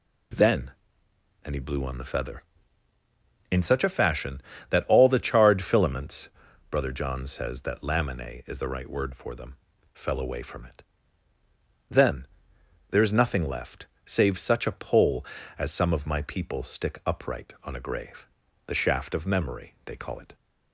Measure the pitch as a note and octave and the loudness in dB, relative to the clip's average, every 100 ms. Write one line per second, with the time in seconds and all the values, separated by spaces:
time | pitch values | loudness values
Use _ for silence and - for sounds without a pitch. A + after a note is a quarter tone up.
0 | _ _ _ - G#2+ E2+ A#1+ - _ _ | _ _ _ 4 4 4 -4 -16 _ _
1 | _ _ _ _ - C#2+ C2+ C#2+ C2 B1 | _ _ _ _ -8 -6 -4 -4 -4 -6
2 | C2 - B1 A1+ _ _ _ _ _ _ | -4 -4 -4 -12 _ _ _ _ _ _
3 | _ _ _ _ _ F2+ F2 C3 F#3+ - | _ _ _ _ _ 0 4 4 4 2
4 | F#2+ D2+ - C2+ - - - F2 - A2 | 0 0 -6 -10 -14 -20 -2 -2 6 8
5 | B2+ B2 - A#2 G#2+ G2 F#2+ A2+ E2 B1+ | 8 6 2 6 6 6 4 4 4 0
6 | D2 - - _ - _ _ D2+ C2 B1+ | -6 -8 -8 _ -20 _ _ -4 -4 -6
7 | C#2 C2 C2+ - A#1 C2 C2+ B1 C#2 E2 | -6 -4 -6 -6 -6 -6 -8 -8 -4 -2
8 | C#2+ B1 A#1 A#1 - C2+ C2 C2 C2 C#2 | -2 -6 -12 -14 -12 -8 -6 -6 -8 -6
9 | C#2 C2 B1+ B1 B1+ C2 _ _ _ - | -6 -8 -12 -12 -14 -18 _ _ _ -8
10 | - C2+ C2 B1 A#1+ A#1 A1+ - _ _ | -4 -4 -4 -6 -10 -14 -16 -20 _ _
11 | _ _ _ _ _ _ _ _ _ C3 | _ _ _ _ _ _ _ _ _ 4
12 | B2+ C#2 C2+ _ _ _ _ _ _ G2+ | 4 2 -12 _ _ _ _ _ _ 2
13 | G#2+ A2 B2 F#2 D2+ B1 - - - _ | 2 2 2 0 -2 -6 -10 -16 -20 _
14 | - - G2+ F#2 - A#2 - - - A#2 | -2 2 2 2 0 2 0 -6 2 4
15 | E2 B1+ - - - - D2+ - F2+ D#2 | 4 0 -8 -16 -16 -4 -2 2 2 0
16 | D2+ D2+ C#2+ F#2 E2+ C2+ - - D#2 - | 0 -4 -2 -6 -4 -6 -6 -6 -6 -4
17 | - E2 - A#1+ - - - B1+ C2 A#1 | -4 -4 -6 -8 -10 -16 -10 -10 -6 -8
18 | G#1+ - - _ _ _ - - - C2+ | -8 -18 -20 _ _ _ -6 -2 0 -2
19 | - D#2+ E2 F#2+ C#2 A1+ G1+ _ - - | -2 -4 0 -2 -2 -8 -14 _ -14 -12
20 | - A1+ - - _ _ _ | -10 -10 -14 -20 _ _ _